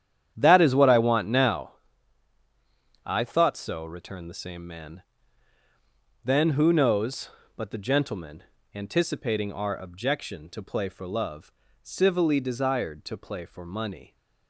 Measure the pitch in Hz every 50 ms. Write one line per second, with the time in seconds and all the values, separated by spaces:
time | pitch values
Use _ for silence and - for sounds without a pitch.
0 | _ _ _ _ _ _ _ 110 120 151 180 185 170 139 127 139 139 131 123 117
1 | 117 117 117 110 92 95 117 131 135 117 92 73 65 - - _ _ _ _ _
2 | _ _ _ _ _ _ _ _ _ _ _ _ _ _ _ _ _ _ _ _
3 | _ - 92 104 120 - - 170 170 151 - - - - 92 80 80 80 82 87
4 | - - 98 90 85 85 80 - - 90 87 87 87 85 85 82 78 76 80 -
5 | _ _ _ _ _ _ _ _ _ _ _ _ _ _ _ _ _ _ _ _
6 | _ _ _ _ _ 117 135 143 160 165 143 139 151 165 170 160 139 123 107 101
7 | 107 127 139 - - - - _ _ _ _ - 113 104 - 107 98 117 135 143
8 | 143 - 110 92 82 76 73 76 - _ _ _ _ _ - 104 101 98 - 170
9 | 170 - 156 - - 123 110 104 104 101 78 85 104 101 98 - - 87 87 92
10 | 110 131 147 147 - - 101 78 76 82 - 113 98 - - 113 101 95 - -
11 | 95 90 98 113 107 85 76 80 - _ _ _ _ _ _ _ _ - - -
12 | 185 190 175 180 170 156 151 139 127 127 120 117 135 131 135 127 101 82 78 78
13 | - - 113 104 - - 104 92 85 - _ - 87 87 92 107 110 107 90 69
14 | - - _ _ _ _ _ _ _